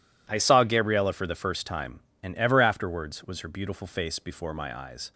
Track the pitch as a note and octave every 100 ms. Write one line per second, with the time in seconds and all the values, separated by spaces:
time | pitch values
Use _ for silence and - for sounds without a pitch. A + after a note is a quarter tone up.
0 | _ _ - G#2+ - C3 A#2 A#2 G#2+ G#2
1 | G2 F2+ F2+ E2 F#2+ E2+ - E2 B1+ -
2 | _ _ F#2+ E2+ A#2+ C3 A2+ G#2 F#2+ E2+
3 | D#2 - - F2 E2 F#2 G2 F#2+ F#2+ -
4 | E2 - - - E2+ D#2 C#2+ B1 C2+ A#1+
5 | -